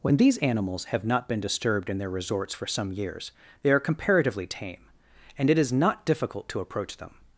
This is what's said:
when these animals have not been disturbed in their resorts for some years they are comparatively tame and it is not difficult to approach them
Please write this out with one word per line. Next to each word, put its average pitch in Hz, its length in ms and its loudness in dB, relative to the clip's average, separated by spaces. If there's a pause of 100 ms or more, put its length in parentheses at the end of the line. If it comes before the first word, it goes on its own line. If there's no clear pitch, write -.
when 143 160 4
these 247 220 6
animals 101 460 0
have 104 200 -4
not 120 220 0
been 110 120 -2
disturbed 101 500 -2
in 98 100 -4
their 98 100 -4
resorts 92 440 -4
for - 160 -8
some 98 260 -4
years 95 380 -8 (320)
they 143 80 4
are 139 80 6
comparatively 139 680 2
tame - 380 -12 (520)
and 139 140 4
it 160 80 6
is 131 140 2
not 151 320 0
difficult 131 440 -2
to 101 120 -4
approach 95 360 -8
them - 180 -16 (220)